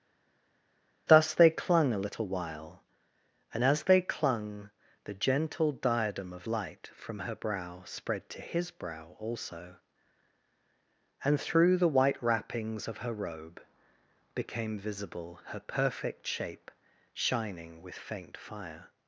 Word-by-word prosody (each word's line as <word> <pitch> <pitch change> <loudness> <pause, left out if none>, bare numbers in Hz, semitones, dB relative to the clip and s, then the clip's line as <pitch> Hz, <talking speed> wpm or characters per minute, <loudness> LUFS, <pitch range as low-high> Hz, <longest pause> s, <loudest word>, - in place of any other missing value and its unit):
Thus 155 0 +9
they 165 0 +9
clung 160 -5 +3
a 100 - -1
little 105 +3 -3
while, 80 -4 -6 0.7
and 120 - -1
as 145 +4 +4
they 185 0 +7
clung 105 - -2 0.3
the 105 - -7
gentle 150 - +1
diadem 110 -8 -1
of 90 +3 -12
light 110 -8 -4
from - - -9
her - - -5
brow 90 -3 -5
spread - - -5
to - - -9
his 175 +1 -3
brow 80 0 -10
also, 90 -6 -7 1.5
and 145 +1 +3
through 170 +4 +5
the 175 -2 +4
white 135 -1 +3
wrappings 115 -1 -1
of 115 - -6
her 120 -1 -4
robe 85 -6 -8 0.7
became 110 -2 -4
visible 95 -4 -8
her - - -7
perfect - - -2
shape - - -5 0.4
shining 85 -7 -2
with 90 - -12
faint - - -9
fire. - - -11
110 Hz, 125 wpm, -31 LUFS, 90-140 Hz, 1.5 s, Thus